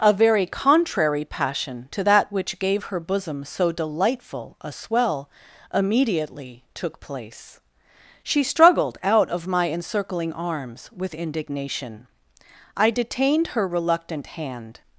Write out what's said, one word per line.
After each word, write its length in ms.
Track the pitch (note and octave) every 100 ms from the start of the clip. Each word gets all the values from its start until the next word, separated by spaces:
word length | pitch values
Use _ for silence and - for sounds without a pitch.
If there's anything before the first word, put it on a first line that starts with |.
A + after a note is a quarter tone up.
A 100 | G#3+
very 340 | F#3+ A3+ A3 F#3
contrary 760 | - C4+ D#4+ E4+ - D#3 D3
passion 640 | D3 - C3+ C#3+ - B2 B2+
to 140 | -
that 260 | F#3+ G3+ -
which 300 | G3+ F#3 -
gave 260 | F#3+ G3
her 140 | - F3+
bosom 460 | E3 G3 F3+ C#3+
so 260 | C#3+ - F3
delightful 840 | E3 D#3 D3+ G3+ C4 - C3 B2+ -
a 120 | D3+
swell, 580 | - - A3+ A#3 C#3+ C#3+ _ - - -
immediately 920 | - G3 A#3 B3 E3 D#3 B2+ B2+ A#2+ _
took 240 | - F3 -
place. 640 | - C#3 A2 - - - _ _ _ _ - _
She 220 | - D4
struggled 540 | C4+ - E4 A#3+ C#3+ -
out 240 | F#3+ A3 F#3+
of 180 | F3 F3
my 240 | F3+ F3
encircling 640 | E3+ - G#3+ G3 F3+ E3
arms 580 | - F3 D#3 B2+ A2 -
with 240 | F#3 F#3
indignation. 920 | D3 E3 D3+ D3+ C#3+ C#3 - A#2+ G#2+ - _ _ _ - - -
I 160 | - A3
detained 580 | A3+ A#3+ - C4+ D#4 E4
her 200 | A#3 F#3+
reluctant 580 | F3 E3+ E3 - D#3 -
hand 540 | - D3 B2 A2+ A2+ _